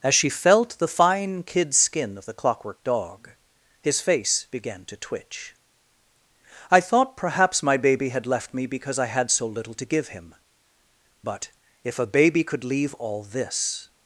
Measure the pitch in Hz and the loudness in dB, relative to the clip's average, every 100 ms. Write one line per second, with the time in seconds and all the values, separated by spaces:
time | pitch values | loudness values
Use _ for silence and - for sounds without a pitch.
0 | 131 - 147 - 175 214 240 - 165 - | 2 2 0 2 6 6 4 -4 -4 4
1 | 175 196 196 185 175 180 156 135 - 160 | 4 4 -2 -6 -2 -2 2 2 2 0
2 | 113 98 - - 131 113 104 - 131 120 | -6 -8 -12 -2 0 0 -8 -8 -2 -2
3 | 87 87 - _ _ _ _ _ 151 139 | -4 -12 -20 _ _ _ _ _ -2 -2
4 | - 151 98 - - 127 117 95 - 101 | 0 0 0 -4 -4 -10 -10 -12 -16 -16
5 | - 110 - - - _ _ _ _ _ | -10 -10 -10 -16 -16 _ _ _ _ _
6 | _ _ _ _ _ - - 180 180 233 | _ _ _ _ _ -20 4 4 6 2
7 | 262 - 175 156 185 - 143 135 139 131 | 2 -2 -6 2 2 2 0 2 2 2
8 | 135 127 117 123 - 131 127 131 139 131 | 0 -4 -2 -4 -4 -8 -6 -8 -6 -4
9 | 120 131 120 - 113 110 110 113 - 156 | -2 -2 0 0 -2 -6 -10 -12 -4 -4
10 | - 95 85 _ _ _ _ _ _ _ | -4 -14 -18 _ _ _ _ _ _ _
11 | _ _ 113 101 - _ _ _ 123 - | _ _ -10 -8 -12 _ _ _ -8 -4
12 | 113 143 160 165 156 135 123 135 143 - | 0 6 6 4 -2 -6 -4 -4 -4 -6
13 | 113 104 104 127 117 - - - - _ | -8 -8 -6 -8 -6 -4 -4 -6 -14 _